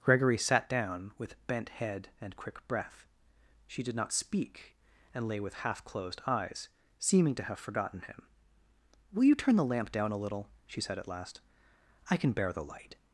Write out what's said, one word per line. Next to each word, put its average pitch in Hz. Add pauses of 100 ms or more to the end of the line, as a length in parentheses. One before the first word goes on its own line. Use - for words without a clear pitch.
Gregory 127
sat -
down, 98
with - (120)
bent 117
head 101 (100)
and 98
quick -
breath. - (640)
She -
did 120
not 113
speak, - (380)
and 117
lay 107
with 101
half -
closed 90
eyes, 113 (280)
seeming 160
to 104
have 101
forgotten 101
him. - (880)
"Will 220
you 285
turn 262
the 175
lamp 120
down 107
a 104
little?" 101 (160)
she -
said 95
at 92
last; 90 (680)
"I 185
can 135
bear 98
the 80
light." - (180)